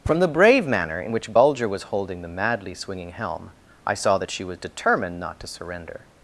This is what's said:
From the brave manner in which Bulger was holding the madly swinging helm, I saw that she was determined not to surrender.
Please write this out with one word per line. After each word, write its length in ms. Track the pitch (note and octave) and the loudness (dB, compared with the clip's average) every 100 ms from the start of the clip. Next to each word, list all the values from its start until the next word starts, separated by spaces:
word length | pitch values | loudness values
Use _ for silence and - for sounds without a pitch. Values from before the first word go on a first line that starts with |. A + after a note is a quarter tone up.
From 140 | - D#3+ | 2 2
the 80 | F3+ | 2
brave 380 | D3+ G#3 C4+ | 6 6 6
manner 340 | D#3 G#2 E2 E2 | 4 0 0 -4
in 140 | E2 | -4
which 240 | A2+ A2+ | -4 2
Bulger 360 | A2+ C#3 C3 A#2 | 6 6 4 -2
was 160 | F#2+ | -2
holding 360 | - G#2 F#2+ F2+ | -2 -4 -4 -8
the 80 | E2+ | -8
madly 460 | F2+ G#2+ A#2 F#2+ | -2 -2 -2 -6
swinging 380 | F2+ - F#2 F2 | -12 -10 -10 -10
helm, 380 | F2 G2+ E2 F2+ - _ _ - | -8 -8 -8 -12 -20 _ _ -6
I 80 | |
saw 240 | G#2 G#2+ F#2+ | 0 2 2
that 140 | F#2 | 0
she 120 | - | -6
was 140 | F#2 F2+ | -8 -8
determined 640 | - - A3+ G#3+ F#2 F2 | -10 -4 0 0 -2 -6
not 200 | E2+ E2+ | -10 -10
to 80 | - | -16
surrender. 600 | - F2 F2 E2 - - _ | -12 -10 -10 -12 -16 -18 _